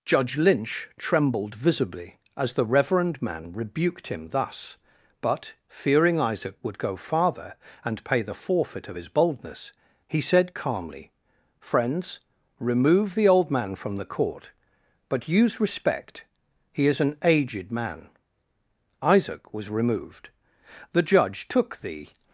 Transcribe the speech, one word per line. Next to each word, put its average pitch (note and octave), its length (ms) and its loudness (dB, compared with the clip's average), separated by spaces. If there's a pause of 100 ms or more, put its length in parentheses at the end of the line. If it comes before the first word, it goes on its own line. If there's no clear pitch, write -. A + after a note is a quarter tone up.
Judge C3+ 300 2
Lynch F#3+ 600 0
trembled A#2 580 0
visibly G2+ 600 -2 (180)
as C3 180 -4
the B2+ 120 0
reverend C#3+ 560 2
man F2 320 -6
rebuked A#2 540 -4
him D#2+ 220 -8
thus, - 480 -6 (440)
but, - 320 -2 (140)
fearing D#3+ 520 2
Isaac A2+ 440 -2
would G#2 160 -6
go G2+ 160 -2
farther D3+ 600 -2 (300)
and A2 180 -4
pay B2 200 0
the - 100 -6
forfeit - 560 -2
of F2 80 -8
his F2 140 -10
boldness, D3+ 640 -2 (340)
he D#3 140 -2
said F3+ 320 4
calmly: D#2+ 580 -6 (480)
"Friends, C3+ 600 -2 (380)
remove D3+ 580 2
the G#3+ 120 4
old F#3 240 4
man G#2+ 240 -2
from G2+ 220 -6
the G2 80 -6
court, - 460 -4 (580)
but - 180 -4
use G#3 320 2
respect. - 640 -2 (480)
He C#3+ 160 2
is D3 140 2
an D3 200 0
aged B2 480 0
man." G#2 400 -8 (920)
Isaac D3+ 520 2
was G#2 160 -8
removed. G#2+ 600 -2 (640)
The E3+ 120 2
judge C#3+ 460 2
took A#3+ 280 0
the D#2 300 -10 (260)